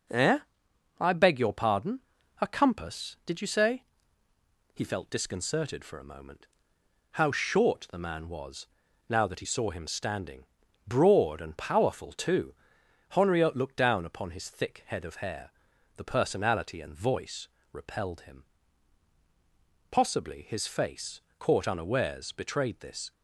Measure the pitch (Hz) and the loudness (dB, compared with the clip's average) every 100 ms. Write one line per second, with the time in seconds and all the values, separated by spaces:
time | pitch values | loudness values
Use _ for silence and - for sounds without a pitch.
0 | _ 117 143 285 - _ _ _ _ _ | _ 4 6 4 0 _ _ _ _ _
1 | 175 175 180 123 113 101 113 101 147 262 | 0 6 4 6 0 2 2 2 0 -6
2 | _ _ _ - 202 - 277 - 82 - | _ _ _ -6 -4 4 4 4 -8 -10
3 | - - - 170 202 - 214 247 _ _ | -12 -12 -8 -6 -2 4 4 2 _ _
4 | _ _ _ _ _ _ _ - - 98 | _ _ _ _ _ _ _ -8 -4 -4
5 | - 120 - 95 - 156 147 76 - 76 | -4 -6 -4 -6 -2 -2 -4 -8 -10 -14
6 | 69 69 69 71 _ _ _ _ _ _ | -14 -16 -16 -18 _ _ _ _ _ _
7 | _ - 156 127 - 190 226 - - 87 | _ 0 2 2 2 4 4 2 -8 -8
8 | 85 80 82 82 69 67 - _ _ _ | -6 -6 -8 -10 -10 -14 -18 _ _ _
9 | _ 113 101 90 95 - 110 90 82 - | _ 2 2 -2 -4 -2 -2 -4 -8 -6
10 | 113 104 82 65 - _ _ _ - 123 | -4 -4 -6 -14 -20 _ _ _ -2 6
11 | 180 190 80 76 80 - - 196 160 - | 8 8 4 -2 -8 -8 0 2 2 0
12 | - - - 175 67 - _ _ _ _ | -14 -6 0 0 -2 -12 _ _ _ _
13 | _ 175 196 170 160 123 127 - 123 104 | _ 2 4 6 4 2 -4 2 2 2
14 | 85 - 92 87 - - - - - 101 | -2 -8 -10 -8 -12 -6 -6 -6 -8 -8
15 | 82 - 98 76 64 _ _ _ _ - | -8 -8 -8 -8 -14 _ _ _ _ -16
16 | - 131 101 98 107 107 80 87 73 73 | -4 -2 0 0 2 2 -2 -10 -12 -4
17 | 113 104 - - - _ _ 71 - - | -2 -2 -4 -14 -14 _ _ -16 -10 -6
18 | 98 82 - 67 _ _ _ _ _ _ | -6 -8 -14 -20 _ _ _ _ _ _
19 | _ _ _ _ _ _ _ _ _ - | _ _ _ _ _ _ _ _ _ 2
20 | 254 - - 71 - 110 - - 107 71 | 2 0 -6 -14 -8 -6 -4 -2 -4 -4
21 | - - _ _ - 120 90 87 82 127 | -14 -14 _ _ 2 2 2 -2 -2 0
22 | 85 67 - - 78 147 131 90 69 - | 0 -4 -12 -10 -4 -2 -2 -4 -12 -12
23 | - _ | -14 _